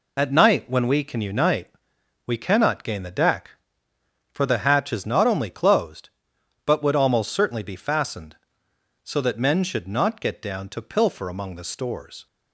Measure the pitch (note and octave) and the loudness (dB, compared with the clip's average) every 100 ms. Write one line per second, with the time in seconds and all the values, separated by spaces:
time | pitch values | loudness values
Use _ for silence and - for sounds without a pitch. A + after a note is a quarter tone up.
0 | _ - C#3+ C#3+ A3 D3 - B2+ A#2+ D3 | _ -4 2 6 6 4 0 0 2 0
1 | C#3+ A#2 G2+ G#2+ E3+ A2+ - _ _ _ | 0 -4 -4 0 0 0 -6 _ _ _
2 | _ _ - A#2 - A3 F#3+ G2+ - G2+ | _ _ -6 -6 0 2 2 0 -6 -6
3 | F2+ G2 E3+ G2+ - _ _ _ _ _ | -6 0 0 0 -8 _ _ _ _ _
4 | _ _ _ - C3 A#2 B2+ C#3+ C#3+ G#2+ | _ _ _ -2 0 2 4 2 2 -6
5 | G#2+ C3 A#3 F#3+ G#2 - F#3 F3 E2 D#2 | 0 2 2 0 -4 0 2 4 0 -14
6 | - _ _ _ _ _ - D3+ D3 C#3+ | -20 _ _ _ _ _ 0 2 4 4
7 | C3+ A#2+ G#2 - F#3+ A#2 G2+ F#2 - D#3 | 4 2 0 -2 -2 -2 -8 -8 -2 -2
8 | D3 - D#2 - _ _ _ _ _ _ | -2 -6 -14 -20 _ _ _ _ _ _
9 | - D3 B2+ A2+ C3 E3+ F#3 A2+ F#2 A2 | -6 -2 -2 0 0 2 0 -4 -4 -2
10 | F#3+ A3 A2+ - G2+ F#2+ G2 - - - | -2 -2 -6 -6 -8 -8 -8 -10 -4 0
11 | A3+ - F#2 F#2 G2 F2 E2+ - B2+ F#2+ | 0 0 -8 -6 -8 -10 -12 -8 -6 -8
12 | - - - _ _ | -10 -20 -20 _ _